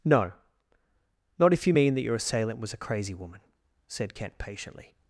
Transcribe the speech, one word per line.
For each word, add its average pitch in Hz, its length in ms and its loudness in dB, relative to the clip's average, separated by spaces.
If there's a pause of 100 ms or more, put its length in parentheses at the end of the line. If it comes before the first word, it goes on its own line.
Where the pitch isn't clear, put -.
"No. 120 300 4 (1040)
Not 175 160 6
if 170 140 0
you 180 60 4
mean 143 260 4
that 131 60 -2
your 117 140 -2
assailant 113 440 -4
was 110 140 -8
a - 100 -14
crazy 101 320 -6
woman," 90 260 -16 (460)
said - 260 -8
Kent - 260 -14
patiently. - 560 -16 (160)